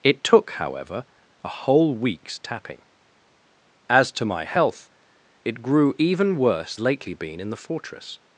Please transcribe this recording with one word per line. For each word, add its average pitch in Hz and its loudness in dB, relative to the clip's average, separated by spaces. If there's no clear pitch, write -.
It 139 2
took, - 4
however, 69 -8
a - -10
whole 147 4
week's 110 -6
tapping. - -12
As 127 6
to - -4
my 87 -4
health, - -2
it 113 -6
grew 139 2
even 180 2
worse 98 0
lately 120 -4
been 80 -10
in 101 -8
the 110 -8
fortress. - -12